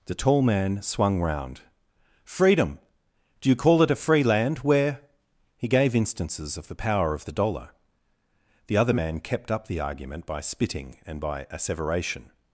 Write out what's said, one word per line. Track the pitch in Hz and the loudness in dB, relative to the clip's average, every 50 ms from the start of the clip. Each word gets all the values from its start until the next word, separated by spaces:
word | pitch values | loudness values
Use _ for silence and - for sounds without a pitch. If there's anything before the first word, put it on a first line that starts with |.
| _ | _
The | - - | -10 -8
tall | - - 131 143 143 | -2 2 2 4 4
man | 131 120 104 98 98 95 98 101 | 4 2 2 2 0 0 -2 -4
swung | 101 - - - 104 101 98 90 | -6 -8 -2 0 2 2 2 0
round: | 87 80 76 73 67 64 64 - - _ _ _ _ _ _ _ _ _ _ _ _ | 0 0 -2 -4 -6 -10 -12 -16 -20 _ _ _ _ _ _ _ _ _ _ _ _
"Freedom! | - - - 185 190 202 165 113 76 69 - _ _ _ _ _ _ _ _ _ _ _ _ | -16 -2 2 4 4 6 4 2 -2 -2 -12 _ _ _ _ _ _ _ _ _ _ _ _
do | - 131 | 2 2
you | 127 | 2
call | 123 - 156 170 160 165 | 6 6 6 6 8 6
it | 139 | 4
a | 139 | 4
free | - - - 160 151 139 | -2 2 2 4 4 6
land, | 117 107 107 113 135 160 123 127 | 4 4 4 2 0 -2 -2 2
where" | 143 147 143 139 147 139 - _ _ _ _ _ _ _ _ _ _ _ | 2 2 4 2 0 -4 -6 _ _ _ _ _ _ _ _ _ _ _
He | _ - | _ -2
gave | 117 131 127 139 135 117 | 2 4 4 4 4 4
instances | 117 110 - - - 85 78 - - 78 73 - | 2 0 0 -2 -6 -6 -6 -6 -10 -10 -10 -10
of | - - - | -12 -12 -14
the | - - - | -14 -8 -4
power | 113 107 101 87 78 76 | -2 0 0 0 0 -2
of | 73 - | -4 -6
the | - 78 | -8 -4
dollar. | - 101 110 87 65 - - _ _ _ _ _ _ _ _ _ _ _ _ _ _ _ _ _ _ _ | -2 -2 -2 -2 -6 -12 -14 _ _ _ _ _ _ _ _ _ _ _ _ _ _ _ _ _ _ _
The | - 107 | -2 0
other | 101 120 120 104 | 2 2 2 0
man | 90 82 80 80 80 | 0 -2 -4 -6 -6
kept | - - 123 - - - | -6 -6 -8 -8 -4 -6
up | 110 107 - | -6 -6 -6
the | - 95 82 | -8 -6 -6
argument | 73 73 71 71 69 65 71 82 - | -6 -6 -8 -10 -12 -12 -12 -12 -10
by | - 78 76 | -10 -10 -8
spitting | - - - _ 120 98 - 78 67 65 65 _ _ | -8 -10 -4 _ -4 -4 -4 -10 -12 -12 -18 _ _
and | - 78 73 | -12 -10 -8
by | 73 76 73 69 65 _ | -6 -6 -8 -8 -10 _
asseveration. | 82 82 - - 87 78 78 76 82 90 85 - - 65 55 - _ _ _ _ | -12 -10 -8 -8 -6 -4 -4 -2 -2 -2 -4 -6 -10 -10 -14 -20 _ _ _ _